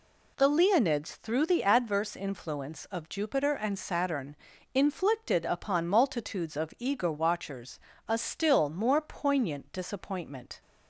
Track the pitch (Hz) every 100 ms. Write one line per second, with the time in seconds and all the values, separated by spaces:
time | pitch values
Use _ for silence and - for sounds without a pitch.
0 | _ _ _ - 277 294 370 370 190 147
1 | 151 - - 240 302 349 196 233 233 202
2 | 208 - 196 196 - 147 139 160 - 180
3 | 151 - 208 269 285 294 208 196 - 170
4 | 180 151 135 147 - - _ 262 285 -
5 | 381 440 - 180 143 175 - 180 170 208
6 | 269 247 226 196 160 151 156 - 247 277
7 | 175 151 160 170 - 131 123 - - -
8 | - 226 - - 320 233 147 165 226 285
9 | - - 285 285 208 143 - 190 175 202
10 | - 185 - 147 165 - _ _